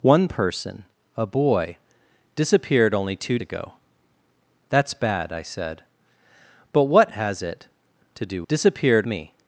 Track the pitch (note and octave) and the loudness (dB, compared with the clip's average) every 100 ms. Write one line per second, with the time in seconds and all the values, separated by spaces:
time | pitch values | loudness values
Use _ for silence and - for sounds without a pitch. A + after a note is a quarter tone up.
0 | C3 D#3 F#3 - F#2 - G2 F#2+ F#2+ _ | 6 4 2 -2 -4 -4 -12 -14 -20 _
1 | _ - G#2+ C3+ C#3+ G2+ E2+ E2+ _ _ | _ -8 -4 0 2 2 -2 -10 _ _
2 | _ _ _ - D#3 G3+ - C3 A2 G#2 | _ _ _ -6 2 2 4 4 4 2
3 | G2 G2 - A#2+ A#2 F2+ - _ _ _ | -2 -6 -4 -4 -4 -10 -10 _ _ _
4 | _ _ _ _ _ _ _ C3+ C#3 - | _ _ _ _ _ _ _ -2 0 -4
5 | A2+ F#2+ D#2+ E2+ E2 - D#2+ D#2+ _ _ | -2 -2 -4 -10 -10 -8 -8 -10 _ _
6 | _ _ _ _ _ _ _ D3+ C#3 F#3 | _ _ _ _ _ _ _ 0 4 4
7 | A3 G#2 G#2+ F#2+ F2 - - _ _ _ | 2 -2 -6 -4 -8 -10 -18 _ _ _
8 | _ - G2+ F#2 E2+ D3+ G3+ - C#3 A2+ | _ -12 -8 -8 -4 2 2 2 4 4
9 | A2 F#2+ D#2 _ | 2 -6 -10 _